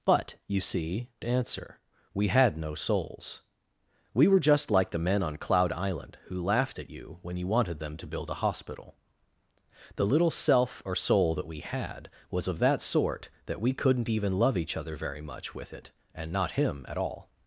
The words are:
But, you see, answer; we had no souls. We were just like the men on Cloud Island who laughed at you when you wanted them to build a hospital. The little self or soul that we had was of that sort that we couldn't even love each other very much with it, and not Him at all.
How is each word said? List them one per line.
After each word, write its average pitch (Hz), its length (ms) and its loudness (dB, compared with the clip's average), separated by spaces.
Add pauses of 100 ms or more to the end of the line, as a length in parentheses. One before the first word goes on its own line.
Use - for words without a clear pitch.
But, - 320 2 (120)
you 98 140 2
see, 90 480 -2 (140)
answer; - 560 -2 (340)
we 101 140 2
had 107 280 4
no 78 200 -4
souls. - 680 -4 (720)
We 139 140 6
were 196 100 6
just 147 320 4
like 95 220 4
the 85 80 -2
men 92 240 2
on 76 140 -4
Cloud 90 340 2
Island 85 540 -4
who 92 140 -6
laughed 107 380 0
at 69 140 -12
you 65 320 -12
when 90 160 -6
you 90 100 -2
wanted 95 320 0
them 78 160 -6
to 80 100 -12
build 78 240 -6
a 76 140 -4
hospital. - 520 -6 (1000)
The 101 100 2
little 160 240 2
self - 540 2
or 92 120 -4
soul 92 400 4
that 78 120 -4
we 80 120 -8
had 90 500 -8 (200)
was 92 160 -2
of 87 140 -2
that 131 220 2
sort - 480 0 (160)
that - 160 -6
we 123 100 2
couldn't 127 380 2
even 101 280 0
love 113 200 2
each - 180 -4
other 78 220 -6
very 73 240 -6
much 65 340 -12
with - 160 -10
it, - 200 -14 (220)
and 80 160 -8
not 92 300 -2
Him 78 260 -2
at 80 120 -8
all. 85 320 -6 (160)